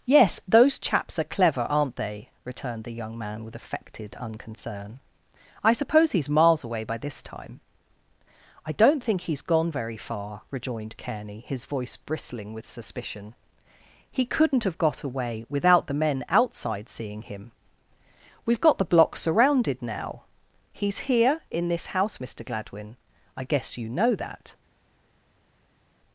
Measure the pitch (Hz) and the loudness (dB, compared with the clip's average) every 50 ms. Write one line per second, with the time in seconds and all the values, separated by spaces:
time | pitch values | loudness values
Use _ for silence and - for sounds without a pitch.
0 | _ - 269 294 220 175 - - _ - 214 226 254 277 - - - - - - | _ 6 6 6 8 8 4 0 _ 4 6 8 8 8 4 0 0 0 -2 -2
1 | - - - - 151 - - - 190 165 143 131 120 - 143 151 147 135 - - | 0 0 -2 -2 -2 -2 2 2 2 4 4 0 -2 0 2 2 2 0 -2 -4
2 | 110 104 107 107 117 _ _ _ _ 127 127 - - 127 117 113 110 123 117 113 | -6 -4 -6 -8 -12 _ _ _ _ -8 -8 -6 -6 -6 -6 -6 -8 -8 -8 -8
3 | 113 110 113 117 110 104 107 113 113 110 110 - - - - - _ - - - | -8 -8 -8 -8 -6 -6 -6 -8 -8 -10 -12 -12 -8 -8 -8 -8 _ -12 -12 -12
4 | 107 107 - - 127 113 110 107 - 113 110 - - 120 104 101 101 101 113 135 | -10 -10 -8 -8 -8 -8 -8 -8 -10 -10 -4 -4 -4 -4 -4 -8 -10 -12 -14 -16
5 | _ _ _ _ _ _ _ _ _ - _ - - 214 240 - 285 - - 311 | _ _ _ _ _ _ _ _ _ -20 _ 0 2 2 2 2 0 4 4 4
6 | 330 320 - 175 135 143 147 156 165 165 165 151 - 113 117 110 110 107 113 117 | 4 6 2 0 0 2 4 6 6 6 6 4 0 -4 -6 -6 -4 -4 -6 -4
7 | 139 147 - - - - - - - - 123 - _ _ _ _ _ _ _ _ | -2 -2 -2 -2 -2 -4 -12 -12 -12 -14 -16 -18 _ _ _ _ _ _ _ _
8 | _ _ _ _ _ _ _ _ _ - _ - _ 160 151 - 214 262 320 277 | _ _ _ _ _ _ _ _ _ -20 _ -12 _ -8 2 4 4 4 4 2
9 | - - 202 180 - - 156 - - - 170 160 165 170 151 139 113 117 113 110 | -2 -2 -2 -2 -2 -2 -4 -4 0 0 2 2 2 0 -2 -4 -6 -6 -8 -10
10 | - - 117 104 101 104 107 104 _ _ - 127 - 135 120 113 107 110 - - | -8 -8 -6 -6 -6 -8 -10 -12 _ _ -8 -6 -4 -6 -6 -6 -6 -10 -12 -10
11 | - - 113 104 107 104 104 107 - - 139 123 - - 147 131 127 127 - - | -8 -8 -6 -6 -8 -10 -12 -14 -8 -6 -6 -6 -4 -4 -4 -4 -2 -2 -4 -6
12 | _ - 156 156 - - 131 113 101 104 110 110 - - - 120 113 - - 123 | _ -6 -4 -2 -2 -4 -4 -6 -8 -8 -10 -8 -8 -8 -6 -4 -4 -4 -4 -6
13 | 117 - - 104 101 107 - _ _ _ _ _ _ _ _ _ _ _ _ _ | -8 -8 -10 -10 -12 -14 -16 _ _ _ _ _ _ _ _ _ _ _ _ _
14 | _ _ - - 254 - - - 320 311 - 247 - 196 160 _ 170 151 - - | _ _ -2 -2 -2 -2 2 2 2 4 4 0 0 0 -2 _ 0 0 0 0
15 | - 139 123 135 123 120 117 110 113 _ 139 143 156 180 180 170 - - 143 147 | -8 -6 -4 -4 -4 -4 -6 -6 -6 _ -4 2 6 6 6 6 4 0 -2 0
16 | 156 156 139 135 - - - 208 254 - - - - 120 107 101 110 - - - | 0 0 0 -2 -2 2 2 2 2 2 -2 -4 -2 -2 -4 -4 -6 -8 -6 -6
17 | 113 104 104 107 107 - 104 98 104 117 _ _ _ _ _ _ _ _ _ _ | -6 -8 -8 -10 -10 -10 -10 -12 -12 -16 _ _ _ _ _ _ _ _ _ _
18 | _ _ _ _ - - - _ _ - 240 - - 330 - - 180 - 175 165 | _ _ _ _ -20 -20 -20 _ _ -2 0 4 4 4 4 4 2 4 6 6
19 | 165 - - - - 165 160 208 247 285 285 262 226 151 127 - 127 117 107 - | 6 6 4 -2 0 2 4 4 4 4 4 2 2 0 -2 -2 -4 -6 -6 -6
20 | - - - - _ _ _ _ _ _ _ _ _ _ _ - 208 202 202 - | -6 -8 -10 -12 _ _ _ _ _ _ _ _ _ _ _ -4 -2 0 0 -2
21 | - - 254 233 226 254 302 320 _ _ - 170 175 170 170 170 - - - 185 | 0 0 2 4 4 4 2 0 _ _ -4 -2 0 0 0 -2 -2 -2 0 0
22 | 196 220 - - 127 - - - - - 120 110 107 - - 104 104 107 117 _ | 0 0 -2 -6 -6 -8 -6 -8 -6 -6 -6 -6 -6 -8 -10 -12 -12 -12 -16 _
23 | _ _ _ _ _ _ _ - 131 - 151 131 - - - 123 113 110 120 156 | _ _ _ _ _ _ _ -10 -4 -2 -2 0 0 -2 -2 -2 -4 -4 0 0
24 | 208 247 226 139 - - - - _ - - _ _ _ _ _ _ _ _ _ | 2 2 2 -2 -4 -10 -12 -12 _ -14 -14 _ _ _ _ _ _ _ _ _
25 | _ _ _ _ _ _ _ _ _ _ _ _ _ _ _ _ _ _ _ _ | _ _ _ _ _ _ _ _ _ _ _ _ _ _ _ _ _ _ _ _
26 | _ _ | _ _